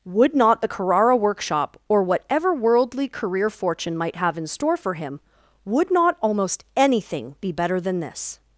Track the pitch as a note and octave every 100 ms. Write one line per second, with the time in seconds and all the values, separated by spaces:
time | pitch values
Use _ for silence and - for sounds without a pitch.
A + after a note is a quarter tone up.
0 | F#3 F#3+ C#4 D4+ A3+ A3+ G#3+ - F#3 F#3
1 | A#3 B3+ G#3 G3+ - D3+ C3+ - _ G#3
2 | F3+ F3+ - D4 F4+ D#4 A3+ A#3+ B3+ B3
3 | C#4 - G3+ F#3+ G#3+ - F#3 E3 F3 E3
4 | E3 E3+ F3 E3 D#3 - D4+ E4+ G3 D#3+
5 | D3 C#3 _ _ _ _ G3 B3 F#4 F4
6 | F4 E4 A3 G#3 F#3+ - _ - C#4 A#3
7 | - D#3 A#2 C#3 G3 D#3+ E3+ F#3 F3+ F3+
8 | D3 - - - _